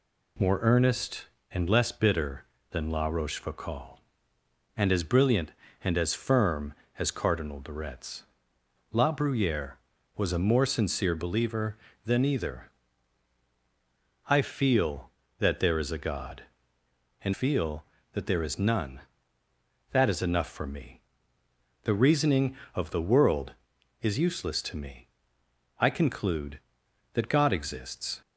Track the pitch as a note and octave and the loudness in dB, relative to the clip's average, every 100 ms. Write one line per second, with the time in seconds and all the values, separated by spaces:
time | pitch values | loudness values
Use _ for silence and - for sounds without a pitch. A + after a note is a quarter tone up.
0 | _ _ _ - F#2+ F#2+ A2+ B2 B2+ A#2+ | _ _ _ 0 2 4 4 6 4 2
1 | - - - _ _ F2+ E2+ A2+ A#2+ - | -6 -12 -16 _ _ -4 2 2 2 2
2 | G#2+ F2 D2 C#2 - _ _ E2+ D#2 D#2+ | 2 2 -2 -8 -16 _ _ -4 -2 -2
3 | D#2 E2 D2+ - - - - D2+ - - | 0 -2 -4 -6 -8 -8 -8 -8 -12 -20
4 | _ _ _ _ _ _ _ - G2+ F#2 | _ _ _ _ _ _ _ -2 2 2
5 | E2 B2+ C3+ G#2 D2+ _ - _ F#2+ F2 | 4 4 4 2 0 _ -20 _ 0 0
6 | E2 - - C3 G2 D2+ D2 - _ - | 0 -4 2 4 4 0 -6 -12 _ -6
7 | - - G2 D#2+ D2+ C#2+ C#2+ D2+ D2+ B1+ | -6 -2 -2 -2 -4 -10 -10 -8 -8 -10
8 | - - _ _ _ _ _ _ _ A2+ | -14 -16 _ _ _ _ _ _ _ 0
9 | C#3+ C#3+ D3 B2 F#2 D2+ C#2 - _ _ | 2 2 -2 2 0 0 -6 -12 _ _
10 | _ - F#2+ F2 G2 A#2+ C3+ - G2 - | _ -4 -2 2 4 4 2 0 -2 0
11 | F#2 E2 F2 G#2 A#2 A2+ G#2+ G#2 - _ | -2 -2 -2 -2 -2 -2 -6 -8 -20 _
12 | G#2+ A#2+ C#3 C3+ D#2+ C2+ - _ _ _ | -2 0 2 -2 -4 -8 -16 _ _ _
13 | _ _ _ _ _ _ _ _ _ _ | _ _ _ _ _ _ _ _ _ _
14 | _ _ - D3 - - C3+ A2+ E2 C#2+ | _ _ 2 2 2 0 4 4 2 -4
15 | - _ _ _ G2 D#2 F2+ D#2+ D2 D#2 | -14 _ _ _ 2 4 2 2 -2 -4
16 | D#2+ C#2+ - - - _ _ _ _ _ | -4 -6 -8 -14 -18 _ _ _ _ _
17 | _ _ G2+ F#2+ C3 C3+ D#2+ D#2 - _ | _ _ -6 -2 0 0 0 -4 -12 _
18 | _ G#2 F#2 F2 D#2 - G2+ A2+ C#2+ C2 | _ -6 -2 0 0 0 0 0 -4 -12
19 | - _ _ _ _ _ _ _ _ C3 | -20 _ _ _ _ _ _ _ _ 2
20 | B2+ F2 F2+ E2+ D#2+ - D2 C#2 B1+ - | 2 2 0 0 -2 -8 -10 -8 -14 -20
21 | _ _ _ _ _ _ _ _ - G2+ | _ _ _ _ _ _ _ _ -2 2
22 | C3 D#3 D3+ C3+ C3+ C3 - - D#2+ F2 | 4 4 2 2 0 -4 -8 -6 -4 -4
23 | E2+ C3 B2+ D2 C#2 - _ _ _ _ | 2 4 4 2 -4 -14 _ _ _ _
24 | A2 G#2 F3 - E2+ - - D#2 C#2 B1+ | -4 0 -2 -2 -6 -6 -6 -8 -10 -14
25 | _ _ _ _ _ _ _ _ B2+ - | _ _ _ _ _ _ _ _ -2 2
26 | D#3 - G2+ E2 C#2+ C#2 _ _ _ _ | 0 0 -2 -2 -6 -12 _ _ _ _
27 | _ - A2 D3+ D3 F#2 - B1+ - - | _ -4 0 2 2 0 -4 -10 -12 -10
28 | - - _ | -10 -12 _